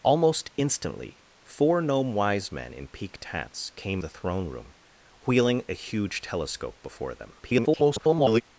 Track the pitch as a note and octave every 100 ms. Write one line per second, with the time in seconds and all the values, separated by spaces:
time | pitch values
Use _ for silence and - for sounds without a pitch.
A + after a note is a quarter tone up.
0 | - D3+ D#3+ D#3 - - C#3+ - E2 A1+
1 | - - _ _ - - D3 F3 D#3 C3+
2 | C3 G#2 G2+ G2+ - C#2 B1 B1+ C#2 -
3 | G2 - - E2 A1+ - - - G2+ F#2+
4 | D#2+ - F#2 F#2 E2+ B1 A#1 - _ _
5 | - - - B2 A#2+ B2 - - - A2
6 | G2+ - - F2+ D2 - B1+ - - -
7 | C2 A#1+ A1 - - A#2+ A#2 D#3 D3 -
8 | D#3 E3 C3+ A2+ -